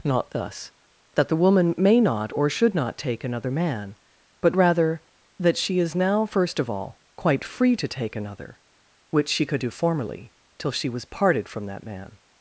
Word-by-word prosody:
Not - - -1
thus, - - -7 0.4
that - - +3
the - - +1
woman 180 0 +5
may 200 +6 +6
not 110 - +1
or 145 0 +2
should 230 +9 +2
not 140 -10 -2
take 120 -5 -5
another 125 0 -4
man, 130 - -3 0.5
but 170 +1 +4
rather, 170 -3 +3 0.4
that 175 -2 +3
she 185 -2 +1
is 170 -1 -1
now, 195 +4 +2
first 180 -5 -1
of 135 -5 -1
all, 100 -3 -7 0.2
quite 155 -7 +1
free 250 -1 +2
to 220 - -3
take 115 -5 -6
another, 105 -2 -10 0.5
which 150 -1 +1
she 155 - +2
could 140 0 -3
do 125 -2 -4
formerly, 160 -6 -3 0.3
till - - -3
she - - -2
was 120 -1 -7
parted 190 +4 +1
from 110 -2 -8
that 100 0 -10
man. 105 0 -13
155 Hz, 190 wpm, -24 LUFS, 120-180 Hz, 0.5 s, may